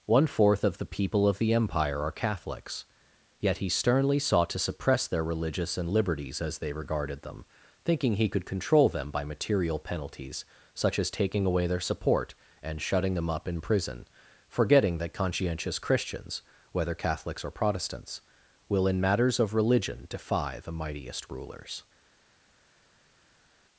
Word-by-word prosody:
One 125 +8 +6
fourth 105 -8 +4
of 100 -5 +1
the - - -4
people 100 +1 +1
of 100 -2 +3
the 115 +1 +2
empire 80 -11 +1
are 75 +1 -1
Catholics, 105 -6 -5 0.5
yet - - +1
he 95 - -3
sternly 135 +8 +4
sought 85 -11 +3
to - - -3
suppress - - +2
their 80 - -1
religious 80 0 -2
and 90 -2 -2
liberties 85 -9 0
as - - -3
they 75 -2 -4
regarded 75 -2 -4
them, - - -12 0.4
thinking 145 -9 +2
he 110 0 +2
could 95 -2 -3
control 140 - +5
them 70 0 -5
by 75 0 -2
material 80 +2 -1
penalties, 70 -5 -7 0.3
such - - +1
as - - 0
taking 100 0 0
away 90 -1 +2
their 90 0 0
support, 90 - 0 0.3
and 80 -1 -6
shutting 95 +2 +1
them 85 -2 -2
up 80 +2 -3
in 85 -2 -3
prison, 90 - -1 0.4
forgetting 100 -12 +5
that 85 0 -5
conscientious 90 -3 -1
Christians, - - -2 0.3
whether 85 -2 -1
Catholics - - -3
or - - -6
Protestants, 105 -3 -3 0.5
will 95 -1 +3
in 95 -1 +1
matters 120 +7 +4
of 110 -3 +2
religion 115 +3 +2
defy - - -3
the 85 - -10
mightiest 75 -5 -7
rulers. - - -10
90 Hz, 155 wpm, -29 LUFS, 80-105 Hz, 0.5 s, One